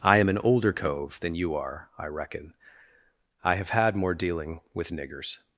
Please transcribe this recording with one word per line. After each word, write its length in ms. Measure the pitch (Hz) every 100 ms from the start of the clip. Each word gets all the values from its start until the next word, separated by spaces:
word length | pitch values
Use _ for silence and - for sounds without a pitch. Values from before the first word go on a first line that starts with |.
"I 160 | 98 104
am 120 | 98
an 100 | 98
older 340 | 117 123 104
cove 480 | 87 78 71 71 -
than 160 | 87
you 200 | 85 87
are, 340 | 76 69 78 - -
I 100 | 80
reckon 460 | 76 76 - 76 _ - - _ _ _ _ _ _
I 120 | 90
have 160 | 92 95
had 240 | 113 113
more 180 | 101 92
dealing 480 | 87 90 85 78 82 _
with 180 | - 85
niggers. 480 | 82 69 71 - - _